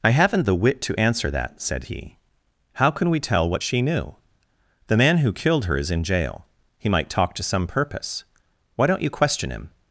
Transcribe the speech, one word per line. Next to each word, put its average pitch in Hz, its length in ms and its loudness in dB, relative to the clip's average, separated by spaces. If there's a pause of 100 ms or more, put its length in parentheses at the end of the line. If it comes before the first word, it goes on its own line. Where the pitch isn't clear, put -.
"I 110 80 2
haven't 170 340 2
the 98 100 4
wit 107 280 0
to - 160 -4
answer 113 320 0
that," 67 300 -6
said - 240 -6
he. - 320 -12 (560)
"How 139 180 2
can 170 180 -2
we 160 100 2
tell 85 300 0
what - 140 -2
she 123 200 -2
knew. 135 340 -2 (760)
The 107 80 4
man 151 220 6
who 127 140 2
killed 156 320 0
her 80 120 0
is 73 140 -2
in 85 140 0
jail. 82 420 -2 (320)
He 104 100 -2
might 85 200 0
talk - 260 0
to - 80 -8
some 92 240 -2
purpose. - 580 -6 (500)
Why 127 120 2
don't 185 140 0
you - 100 -2
question - 400 0
him?" 57 200 -10 (200)